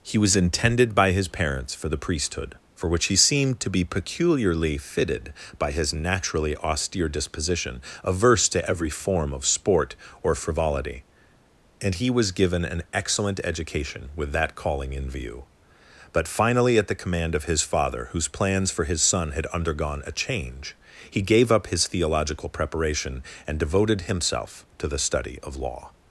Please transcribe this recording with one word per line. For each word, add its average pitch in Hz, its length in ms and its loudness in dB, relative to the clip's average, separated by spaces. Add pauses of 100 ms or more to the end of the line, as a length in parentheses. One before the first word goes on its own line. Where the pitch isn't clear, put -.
He - 140 -2
was 104 180 4
intended 113 600 4
by 98 160 6
his 92 160 2
parents 69 480 -4
for - 120 -6
the 73 100 -2
priesthood, - 580 -4 (180)
for - 160 -4
which 85 160 2
he 98 100 0
seemed 135 440 4
to - 100 -4
be 92 140 2
peculiarly 87 960 0
fitted - 520 -2 (280)
by 73 120 0
his 76 220 -2
naturally 78 640 -2
austere 80 500 -2
disposition, 76 760 -4 (200)
averse 98 460 4
to - 180 -2
every 85 220 0
form 78 420 0
of 69 140 -8
sport - 500 2 (280)
or 85 100 2
frivolity, 73 680 -2 (800)
and 95 140 0
he 123 140 0
was 120 220 4
given 90 340 2
an 80 160 -4 (100)
excellent 101 520 -2
education 78 720 -6
with 73 160 -4
that 80 240 -2
calling 69 360 -4
in 67 160 -6
view; 64 380 -10 (680)
but 82 140 2
finally 120 520 4
at 101 80 2
the 95 100 -2
command 85 380 -2
of 76 100 -2
his 80 160 2
father 65 480 -2
whose 82 180 -2
plans 95 440 0
for 85 140 -2
his 82 180 0
son 82 300 0
had 78 140 -4
undergone 78 600 -2
a 67 40 -8
change 69 640 -6 (360)
he 107 100 0
gave 110 300 6
up 107 160 4
his 85 180 0
theological 78 640 0
preparation 76 720 -2 (240)
and 76 140 -4
devoted 98 420 2
himself - 640 -4 (140)
to - 80 -4
the 71 100 -2
study - 460 -2
of 67 120 -10
law. 64 380 -8 (180)